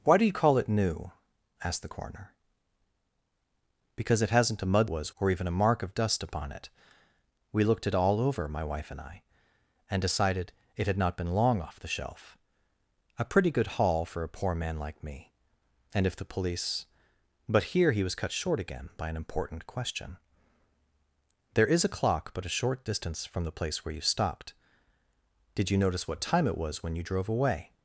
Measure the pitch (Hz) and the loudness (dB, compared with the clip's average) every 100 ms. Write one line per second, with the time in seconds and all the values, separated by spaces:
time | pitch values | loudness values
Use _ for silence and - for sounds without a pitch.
0 | - 185 220 185 156 131 - 104 95 78 | 6 6 6 4 4 6 4 2 2 0
1 | 90 - _ _ _ _ 87 - - - | -10 -18 _ _ _ _ -6 -6 -8 -10
2 | - - 95 _ _ _ _ _ _ _ | -10 -12 -16 _ _ _ _ _ _ _
3 | _ _ _ _ _ _ _ _ _ - | _ _ _ _ _ _ _ _ _ -10
4 | - 113 110 120 117 110 92 101 107 80 | 2 2 6 4 4 0 4 4 4 0
5 | 73 - 98 87 90 90 107 120 92 - | -6 0 0 2 0 2 4 2 -2 -2
6 | 113 - - 80 71 - - _ _ - | -2 -2 -4 -6 -8 -10 -16 _ _ -20
7 | _ _ _ _ _ 107 107 110 104 92 | _ _ _ _ _ 2 4 4 2 4
8 | 92 104 131 131 76 76 78 76 - - | 4 4 0 0 -4 -4 -4 -6 -8 -12
9 | 71 87 _ _ _ _ _ _ _ 98 | -12 -16 _ _ _ _ _ _ _ -2
10 | 95 - 98 92 90 _ _ - 101 95 | 0 2 2 0 -6 _ _ -4 -2 2
11 | 90 - 85 92 123 107 80 - - - | 0 0 -2 2 2 2 -4 -12 -8 -8
12 | 71 - - - _ _ _ _ _ _ | -8 -12 -20 -20 _ _ _ _ _ _
13 | _ - 113 196 180 131 110 - 101 82 | _ -8 2 4 4 2 0 2 2 2
14 | 85 85 80 - 95 85 82 78 76 - | -2 -6 -8 -2 -2 0 -2 -4 -8 -8
15 | 76 71 - _ _ _ _ _ _ 107 | -12 -12 -16 _ _ _ _ _ _ 0
16 | 92 - 95 - 92 87 - - - _ | 0 -2 -8 -4 -4 -4 -4 -6 -10 _
17 | _ _ _ _ - 107 - 180 170 107 | _ _ _ _ 2 2 2 4 4 4
18 | 92 - 95 - 185 143 85 64 62 - | 0 -2 -4 -4 -2 -2 -2 -8 -12 -8
19 | 80 80 78 - 76 80 - - 120 - | -6 -6 -4 -4 -4 -8 -10 -8 -6 -8
20 | - 95 _ _ _ _ _ _ _ _ | -12 -16 _ _ _ _ _ _ _ _
21 | _ _ _ _ _ - 110 170 196 - | _ _ _ _ _ 2 4 4 2 0
22 | 120 82 - - 92 - 123 135 - 80 | 2 2 -2 -10 -6 -2 -2 -4 -6 -6
23 | 87 80 - 92 82 - 82 - 82 78 | -6 -8 -8 -6 -6 -4 -6 -4 -8 -6
24 | - - 98 - - - _ _ _ _ | -4 0 -2 -2 -16 -20 _ _ _ _
25 | _ _ _ _ _ - 95 98 98 90 | _ _ _ _ _ -4 2 2 2 0
26 | - 78 - 170 127 80 78 76 82 82 | -6 -6 0 2 2 -2 -4 -6 -6 -6
27 | 85 95 95 113 135 80 - _ | -2 -2 -2 0 0 -2 -8 _